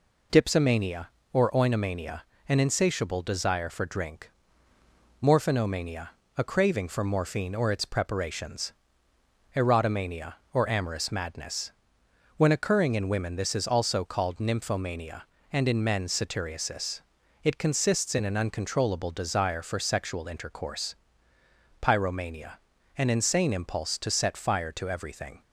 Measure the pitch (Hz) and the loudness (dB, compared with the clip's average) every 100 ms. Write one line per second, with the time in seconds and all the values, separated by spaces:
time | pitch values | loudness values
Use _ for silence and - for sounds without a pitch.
0 | _ _ _ 156 - 160 139 117 95 85 | _ _ _ 6 6 2 4 4 0 -6
1 | 82 _ _ 131 123 131 127 113 98 87 | -10 _ _ 2 4 4 2 2 0 -4
2 | 76 80 - _ - 135 139 - 185 - | -8 -10 -14 _ 0 2 2 2 2 2
3 | 101 90 87 95 101 90 85 - 95 101 | -2 -2 -2 -2 0 0 -4 -4 -4 -2
4 | 80 80 - _ _ _ _ _ _ _ | -6 -8 -20 _ _ _ _ _ _ _
5 | _ _ 135 151 160 131 104 92 85 82 | _ _ 4 6 4 2 2 -2 -4 -8
6 | 82 _ _ - - - 196 143 90 - | -12 _ _ -6 -2 2 2 2 -2 -2
7 | 101 98 90 107 92 101 117 101 - - | 0 0 -2 -4 -4 0 0 0 -2 -2
8 | 95 98 85 - 80 - - _ _ _ | 0 -2 -2 -6 -10 -10 -10 _ _ _
9 | _ _ _ _ _ 139 123 117 113 104 | _ _ _ _ _ 0 4 4 4 0
10 | 90 85 80 - _ 131 107 110 87 80 | -4 -8 -10 -14 _ 0 2 0 -2 -4
11 | - 101 85 - - - - _ _ _ | -4 -4 -6 -8 -10 -8 -10 _ _ _
12 | _ _ _ - 156 156 - 208 156 110 | _ _ _ 2 4 4 4 4 4 2
13 | 95 101 87 87 95 107 - 120 113 104 | 2 0 0 -2 -2 -2 2 2 2 -2
14 | 87 - 92 90 110 117 - 98 92 85 | -2 -2 -2 0 -2 -2 -2 -2 -2 -6
15 | 80 82 - _ _ 143 131 117 110 101 | -10 -14 -18 _ _ 0 2 2 2 0
16 | 90 - 110 - 82 80 - 76 - - | 0 -2 -2 -4 -6 -6 -8 -6 -8 -8
17 | _ _ _ _ 156 - 160 143 - 190 | _ _ _ _ -2 0 0 2 2 0
18 | - 123 104 104 110 - 95 - 120 87 | 0 -2 0 0 0 -2 -2 0 0 0
19 | 87 85 87 104 95 82 - 101 - 104 | -4 -4 -2 0 0 -2 -4 -4 0 -2
20 | - 90 82 82 85 - 76 71 - - | -2 -8 -8 -10 -10 -8 -8 -6 -8 -10
21 | _ _ _ _ _ _ _ _ - 107 | _ _ _ _ _ _ _ _ 2 4
22 | 95 92 87 80 76 - _ _ _ - | 2 -2 -6 -10 -14 -18 _ _ _ -2
23 | 127 117 - 175 175 92 87 85 78 - | 2 2 2 2 2 0 -2 -4 -4 -4
24 | - - 101 - - 98 82 - 92 90 | -2 0 0 -2 -2 0 -2 -6 -4 -4
25 | 78 - 73 - _ | -6 -12 -14 -14 _